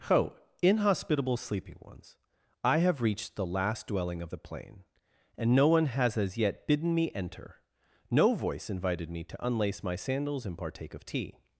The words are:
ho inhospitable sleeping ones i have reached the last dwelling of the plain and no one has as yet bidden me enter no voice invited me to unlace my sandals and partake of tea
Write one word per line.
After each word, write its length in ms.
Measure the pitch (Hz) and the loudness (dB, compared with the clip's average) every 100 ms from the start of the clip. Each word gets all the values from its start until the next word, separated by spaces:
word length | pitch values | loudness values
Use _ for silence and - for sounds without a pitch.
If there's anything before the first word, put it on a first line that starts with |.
ho 280 | - 170 - - _ _ | 4 2 2 -6 _ _
inhospitable 720 | 180 214 208 185 - 147 131 123 | 2 4 2 2 2 0 2 -2
sleeping 400 | - 98 - 76 | -2 -4 -4 -16
ones 380 | - - - _ _ _ _ _ | -16 -18 -20 _ _ _ _ _
i 160 | 123 147 | 0 4
have 240 | 180 147 | 2 4
reached 320 | 117 101 - | 2 2 -6
the 100 | - | -4
last 400 | 90 95 98 113 | -2 0 0 -2
dwelling 380 | - 120 87 87 | -2 -2 -2 -4
of 100 | 85 | -6
the 80 | 87 | -10
plain 460 | - 80 50 53 - _ _ _ _ - | -10 -12 -12 -18 -20 _ _ _ _ -2
and 160 | 117 | 4
no 120 | 127 147 | 6 6
one 200 | 165 156 | 4 2
has 320 | 120 123 110 | 0 0 2
as 180 | 98 104 | -2 2
yet 300 | 104 - - | 0 0 0
bidden 260 | 147 165 | 0 2
me 180 | 165 165 | 0 0
enter 480 | - 87 - - - _ _ _ _ _ | -2 -6 -8 -16 -20 _ _ _ _ _
no 240 | 123 208 | 4 4
voice 340 | 202 98 73 - | 4 -2 -2 -4
invited 400 | 92 92 87 82 | -2 0 -2 -4
me 140 | 85 | -6
to 240 | 82 - 123 | -8 -6 -2
unlace 360 | 117 104 95 | 0 0 -2
my 140 | 92 92 | -4 -4
sandals 480 | - 135 143 143 | -2 -2 -2 -4
and 140 | 107 82 | -6 -6
partake 360 | 82 - 78 | -6 -8 -12
of 120 | 78 - | -12 -6
tea 340 | 135 101 - _ | -6 -6 -12 _